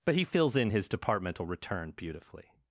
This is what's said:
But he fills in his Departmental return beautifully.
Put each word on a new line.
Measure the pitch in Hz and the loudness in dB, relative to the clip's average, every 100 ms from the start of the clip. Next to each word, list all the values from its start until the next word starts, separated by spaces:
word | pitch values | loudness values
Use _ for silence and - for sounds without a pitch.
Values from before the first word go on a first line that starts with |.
But | - | 2
he | 147 | 2
fills | 180 175 156 | 2 4 4
in | 131 113 | 4 2
his | 107 95 | 2 0
Departmental | - - 104 90 - | -2 0 0 0 -4
return | 85 90 - 95 80 | -6 -6 -4 -4 -4
beautifully. | - 82 76 - - - _ _ | -8 -10 -10 -14 -20 -20 _ _